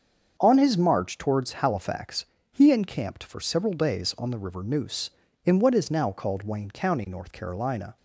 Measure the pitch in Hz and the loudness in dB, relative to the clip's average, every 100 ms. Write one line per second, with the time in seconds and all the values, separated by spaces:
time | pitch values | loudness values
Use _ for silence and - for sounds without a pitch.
0 | _ _ _ _ 196 269 277 190 175 113 | _ _ _ _ 6 6 6 4 4 2
1 | 90 - - 135 127 - 135 101 - - | 0 -4 0 0 0 -2 -2 0 -4 -8
2 | - - - _ _ - 285 240 196 - | -8 -10 -10 _ _ 6 6 6 0 -4
3 | 98 - - - - 165 214 160 156 95 | -6 -8 -14 -8 -4 -2 -2 -2 -2 -2
4 | 92 - 123 117 95 90 98 147 113 - | -6 -6 -6 -4 -6 -8 -4 -4 -4 -6
5 | - _ _ _ - 185 254 240 143 156 | -8 _ _ _ 2 4 4 2 0 -2
6 | 120 95 104 95 104 107 101 - 190 151 | -2 -2 -4 -4 -6 -8 -8 -4 -2 -2
7 | 95 92 92 - 90 90 127 120 90 - | -4 -10 -12 -10 -8 -6 -4 -4 -8 -14